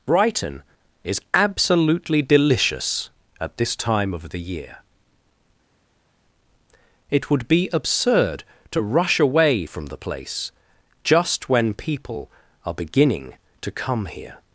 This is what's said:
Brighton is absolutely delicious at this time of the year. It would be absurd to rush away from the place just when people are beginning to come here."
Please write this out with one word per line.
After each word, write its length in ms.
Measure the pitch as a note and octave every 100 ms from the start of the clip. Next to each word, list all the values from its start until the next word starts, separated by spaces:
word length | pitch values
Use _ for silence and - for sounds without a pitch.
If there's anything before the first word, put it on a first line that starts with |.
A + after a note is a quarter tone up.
Brighton 580 | - E3+ A3+ - D#2 C#2+ _ _ _ _
is 180 | - G2+ _
absolutely 880 | F3+ G3+ G3 - F3 D#3+ E3+ - D#3
delicious 880 | C3+ C#3+ D3 A#2 - B1+ - - - _ _ _
at 180 | D#2+ -
this 180 | A#2
time 400 | - A#2 G#2+ G2
of 140 | E2+ D#2+
the 100 | F2+
year. 380 | E2+ E2+ C2 - _ _ _ _ _ _ _ _ _ _ _ _ _ _ _ _ _ _ _ _ _ _ _
It 200 | C#3+ -
would 180 | C#3+ A#2
be 220 | E3+ F3+
absurd 720 | E3 - - B3 G#3+ G2 - - _ _
to 100 | E3
rush 360 | G#2 C#3 F3+ -
away 460 | C#3+ D3 D#3 A#2
from 240 | D#2+ F2 D2
the 100 | D2
place 540 | - C#2 C2 - - _ _ _ _ _
just 440 | - D#3+ F3 - -
when 240 | B2 A2+
people 580 | G2+ - C#3+ - F#2 - _ _ _
are 100 | F2
beginning 600 | E2 D#2+ C#3 D3 F2 B1+ - _ _
to 100 | -
come 360 | - - A#2 F#2
here." 320 | D#2 C2 - _